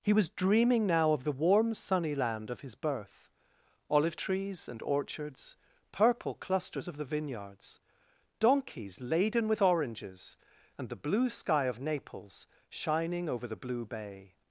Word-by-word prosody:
He 210 - +4
was 210 -6 +4
dreaming 220 +3 +4
now 165 -3 +4
of 150 -4 +1
the 150 - 0
warm 195 - +4
sunny 180 -8 0
land 115 -5 -2
of 125 - -6
his 130 -5 -11
birth: 135 -10 -5 0.6
olive 150 +2 +3
trees 190 -1 -3
and 115 -2 -9
orchards, 145 0 -4 0.4
purple 235 +3 +3
clusters 190 0 -3
of 170 -4 -7
the 150 - -4
vineyards, 125 -10 -6 0.6
donkeys 220 - +2
laden 195 - +1
with 220 -1 +1
oranges, 120 - 0 0.4
and - - -7
the - - -6
blue 220 +12 +1
sky 155 - +1
of 125 -2 -2
Naples 140 -8 -6 0.2
shining 165 +2 -1
over 125 -2 -3
the 110 -2 -6
blue 120 +3 -5
bay. 100 -3 -10
150 Hz, 150 wpm, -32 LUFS, 125-190 Hz, 0.6 s, He